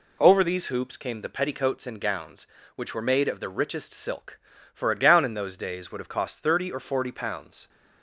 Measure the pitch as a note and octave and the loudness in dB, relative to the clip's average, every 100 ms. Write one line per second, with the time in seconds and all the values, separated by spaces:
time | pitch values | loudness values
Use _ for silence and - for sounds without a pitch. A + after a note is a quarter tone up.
0 | _ _ E3 G3 F3 F3+ - B2+ B2+ - | _ _ 8 8 4 0 -2 -4 -4 -6
1 | B2+ A2+ G2 - C#3+ - C3+ - B2+ A2 | -8 -6 -8 -4 -4 0 -2 -2 -10 -4
2 | G#2 F#2+ D#2+ D#2 - - - - A#2+ A#2 | -4 -4 -8 -16 -20 -20 -18 -10 -6 -4
3 | A#2 C3+ C3+ G2+ G2 F#2+ D3 D#3 - - | 2 2 2 -2 -6 -2 -2 -4 -8 -10
4 | - F#2 - - _ - - - A#2+ G2+ | -6 -6 -10 -20 _ -20 -20 -4 -2 4
5 | C#3 E3+ C3+ G#2+ G2 F#2 G2 F2+ F2+ G#2 | 6 6 4 -2 -6 -6 -6 -6 -8 -10
6 | - A2 F#2+ - D3+ E3+ F#3 C3 - C3+ | -6 -4 -4 -2 0 0 0 -6 -4 -2
7 | B2+ A#2+ A#2 E2+ D#2+ - - _ _ _ | -2 -4 -6 -6 -10 -18 -18 _ _ _